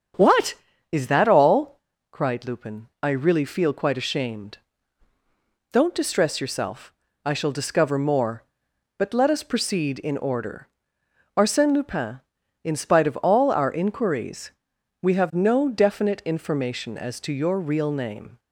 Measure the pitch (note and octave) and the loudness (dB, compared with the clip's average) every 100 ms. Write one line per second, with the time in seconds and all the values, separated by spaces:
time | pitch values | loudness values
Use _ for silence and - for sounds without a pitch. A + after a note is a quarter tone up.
0 | _ - G#3+ A#4+ - - _ _ _ D#3 | _ 4 6 6 2 -12 _ _ _ -4
1 | B2+ C#3+ A3 E3+ C#3+ A#3 D4+ _ _ _ | 2 2 6 8 8 6 0 _ _ _
2 | _ - C#3 A#2+ B2 A#2+ A2+ G#2+ A2+ _ | _ -6 -4 -4 -8 -10 -10 -14 -16 _
3 | D3 C3+ D3+ E3+ C#3 - E3 C3+ D3+ C3 | -4 0 0 0 -2 -2 -2 0 -2 -2
4 | - D3 B2 A2 G2+ - _ _ _ _ | -4 -4 -6 -8 -14 -20 _ _ _ _
5 | _ _ _ _ _ _ _ A#3 E4+ F4 | _ _ _ _ _ _ _ 2 2 0
6 | - - D#3 - C3+ - G2+ - - _ | -4 0 0 -2 -8 -6 -6 -8 -20 _
7 | _ _ D3 C#3+ D#3 C#3 C3 F3+ D3 C#3 | _ _ -6 -4 -4 -4 -2 0 0 0
8 | C#3+ C#3+ A2+ A2+ _ _ _ _ _ _ | 0 0 -2 -6 _ _ _ _ _ _
9 | G3+ A#3 C#4 D4+ - B3 - F#3+ D3 C3 | -4 0 2 0 -2 -4 -2 -2 -2 -4
10 | D#3+ C#3+ C#3 B2 G#2+ - - _ _ _ | -6 -4 -4 -4 -6 -12 -18 _ _ _
11 | _ _ _ - G#3 - D4 C#4+ C#4+ E3+ | _ _ _ 0 2 4 2 2 -2 -6
12 | A#2 C3 _ _ _ _ D#3+ D3+ - E3 | -6 -10 _ _ _ _ -6 -6 2 4
13 | D3+ B2+ F3 A3 C#4 - C#3 - G3 - | 4 0 2 4 4 0 -2 -2 -4 -2
14 | A3 C3+ G2+ - - _ _ _ _ _ | -2 -2 -6 -12 -18 _ _ _ _ _
15 | F3+ F#3+ F3 E3+ G3+ B3+ C#4+ G#3+ G3+ - | 0 2 0 2 2 2 0 2 2 2
16 | G#3 G3 - D#3+ - D3 B2 B2 - G#2+ | -2 -2 -4 -6 -4 -4 -4 -6 -10 -8
17 | A#2+ - - C#3 D#3+ F#3+ D3+ D3+ D3+ C#3+ | -10 -8 -8 -4 -2 -2 -2 -2 -2 -2
18 | A#2+ G#2+ - A2+ _ | -6 -8 -16 -20 _